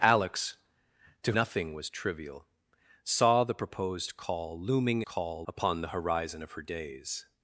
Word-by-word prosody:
Alex, - - +6 0.6
to - - +2
nothing 80 -2 +1
was 75 -1 -5
trivial, - - -6 0.6
saw 120 +1 +7
the 120 -1 -2
proposed 95 -4 -4
call 85 -1 -5
looming 120 +2 +3
call 85 -4 -5
upon 85 -2 0
the 80 - -4
horizon 85 -3 -1
of 80 - -16
her 80 - -9
days. 75 -3 -6
85 Hz, 135 wpm, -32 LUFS, 80-110 Hz, 0.6 s, saw